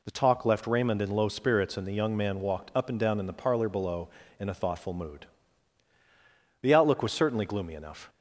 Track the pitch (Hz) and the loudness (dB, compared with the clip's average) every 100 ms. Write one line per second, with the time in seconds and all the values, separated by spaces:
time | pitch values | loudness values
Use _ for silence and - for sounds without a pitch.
0 | - - 131 127 113 104 - 120 123 104 | -12 2 2 4 2 2 2 2 2 0
1 | 101 104 107 - 131 110 95 - 95 101 | 0 0 0 0 2 2 2 -4 -6 -2
2 | 107 107 104 95 98 92 - 131 - 117 | -2 0 -2 -2 -4 -4 -2 -4 -2 -2
3 | 110 107 92 87 131 120 110 98 95 87 | 0 0 -4 -4 -2 0 0 -2 -2 -4
4 | 82 - - _ 101 92 92 87 - 90 | -8 -16 -20 _ -8 -4 -4 -4 -8 -8
5 | 80 73 - _ _ _ _ _ _ _ | -10 -12 -20 _ _ _ _ _ _ _
6 | _ _ _ _ _ _ 131 151 151 131 | _ _ _ _ _ _ 6 6 6 2
7 | 113 - 156 117 101 104 85 80 78 - | 0 0 0 0 -2 -4 -6 -10 -12 -16
8 | - _ | -20 _